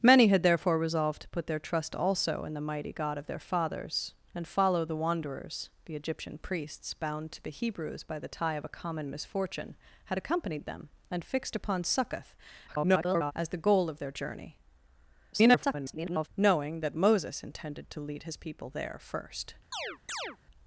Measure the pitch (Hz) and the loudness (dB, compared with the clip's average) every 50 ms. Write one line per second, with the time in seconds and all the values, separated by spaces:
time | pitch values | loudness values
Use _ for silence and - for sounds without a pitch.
0 | - 240 269 262 233 202 196 185 165 175 170 165 - 185 165 160 165 160 165 160 | 10 10 10 10 10 8 8 6 6 6 4 4 2 0 2 2 0 0 2 2
1 | 156 151 147 - - - - 175 160 - 156 156 - - - 165 156 - - - | 2 2 0 -4 -12 -6 -6 -6 -4 -2 -4 -4 -4 -2 -2 -2 -2 -4 -4 0
2 | 151 190 196 - - 170 - - - 156 156 147 151 151 151 151 147 151 - - | 0 0 0 0 0 -2 -2 -4 -4 -6 -6 -4 -4 -4 -4 -4 -6 -6 -6 -4
3 | 156 151 147 147 147 - - 147 - - 185 175 165 156 - - - 160 - - | -4 -2 -4 -4 -6 -6 -8 -8 -6 -2 -2 0 0 -2 -4 -6 -6 -4 -6 -6
4 | - - - _ _ _ - 175 170 - - - 190 190 180 170 165 156 160 156 | -6 -6 -14 _ _ _ -8 -8 -8 -2 0 2 4 4 4 2 0 0 -2 -2
5 | 160 165 170 170 147 143 135 - - - - - - - _ _ _ - 160 147 | 0 0 0 0 -2 -4 -6 -8 -8 -10 -10 -10 -10 -12 _ _ _ -10 -10 -6
6 | 151 - 156 - - - - 151 - - 185 170 147 151 - - - - - _ | -4 -4 -6 -4 -6 -12 -10 -10 -6 -4 -4 -4 -4 -8 -12 -12 -10 -12 -6 _
7 | 160 151 151 151 156 156 - - - 160 143 - 233 233 202 - 160 151 135 147 | -4 -4 -2 -4 -6 -8 -10 -10 -10 -10 -6 -2 -4 -2 -2 -4 -6 -6 -6 -8
8 | - - 160 151 143 139 - - 170 165 156 151 143 - - - - 175 160 156 | -8 -8 -8 -8 -8 -10 -4 -2 0 0 0 -2 -6 -8 -12 -8 -6 -4 -4 -4
9 | 147 139 135 151 - - - 196 190 180 - - - - 156 - - - - - | -4 -4 -6 -8 -10 -4 -2 -2 -2 -2 -4 -8 -8 -10 -12 -18 -20 -20 -20 -20
10 | - - 196 190 - - - 359 - 190 156 147 - - 78 82 - - - - | -6 -4 -4 -4 0 0 0 0 0 -2 -4 -4 -6 -8 -8 -8 -12 -16 -18 -20
11 | _ _ 185 175 160 - - 262 - - - 208 - - 196 180 175 - - - | _ _ -6 -6 -4 -2 -2 -2 -2 -2 -6 -4 -2 -2 -2 -2 0 0 0 0
12 | 240 - - - - - - - - - - - - - - 151 151 180 190 175 | 0 -2 -4 -8 -8 -14 -20 -20 -20 -20 -20 -20 -20 -6 -2 2 6 6 6 6
13 | - 180 190 175 147 147 - - 170 160 - 165 156 208 208 190 180 160 147 - | 4 2 2 2 2 0 -2 -4 -4 -4 -6 0 4 6 6 6 4 2 -4 -6
14 | 147 135 139 - 139 139 113 - - - - _ _ - - _ _ _ _ _ | -8 -8 -6 -6 -6 -6 -6 -8 -12 -14 -16 _ _ -20 -20 _ _ _ _ _
15 | - - - _ _ _ - - 214 240 247 247 - 285 - 147 139 131 - 160 | -20 -20 -20 _ _ _ 2 6 8 8 8 8 6 -2 -2 -2 -6 -6 -4 -4
16 | 165 - 175 165 156 - - - 202 208 185 151 143 147 160 165 156 147 160 160 | -4 0 0 -2 -2 -2 0 4 6 6 6 4 2 -2 -2 -2 -2 -2 2 4
17 | 180 208 226 190 156 - - - - - - - - 151 147 147 147 - - 151 | 6 6 6 4 2 -2 -8 -8 -10 -10 -10 -8 -8 -8 -8 -8 -12 -10 -8 -8
18 | 147 147 147 147 - 160 156 - - 165 151 - - 131 - 147 - - - - | -6 -6 -8 -8 -8 -10 -10 -8 -8 -10 -8 -8 -10 -8 -6 -6 -6 -6 -8 -12
19 | - - - - - - - - - - - - - _ - 831 605 - 339 - | -10 -6 -6 -6 -6 -8 -12 -12 -12 -12 -14 -20 -16 _ -10 -8 -8 -8 -10 -12
20 | _ - - - 554 370 233 _ _ - - - - | _ -10 -8 -8 -8 -8 -10 _ _ -20 -20 -20 -20